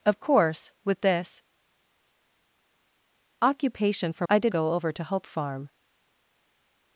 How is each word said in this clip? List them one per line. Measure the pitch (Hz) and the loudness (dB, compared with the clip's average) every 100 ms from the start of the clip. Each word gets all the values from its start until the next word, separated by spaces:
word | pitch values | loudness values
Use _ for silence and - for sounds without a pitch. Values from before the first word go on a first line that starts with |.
Of | 208 202 | 0 -2
course, | - 262 160 160 - _ | 2 4 4 -2 -10 _
with | 196 190 | -4 0
this | 196 175 180 - _ _ _ _ _ _ _ _ _ _ _ _ _ _ _ _ _ _ _ _ | 2 0 -4 -14 _ _ _ _ _ _ _ _ _ _ _ _ _ _ _ _ _ _ _ _
occupation | 240 277 262 - 208 208 170 | 0 0 -4 0 -2 0 -4
for | - 175 | -4 0
I | 208 | 2
did | 226 | 2
go | 175 160 | 0 0
over | 170 160 | 0 -2
to | 156 | -6
Hope | 156 190 - | -4 -6 -4
Farm. | - 143 135 139 _ _ _ _ _ _ _ _ _ _ _ _ | -6 -6 -8 -12 _ _ _ _ _ _ _ _ _ _ _ _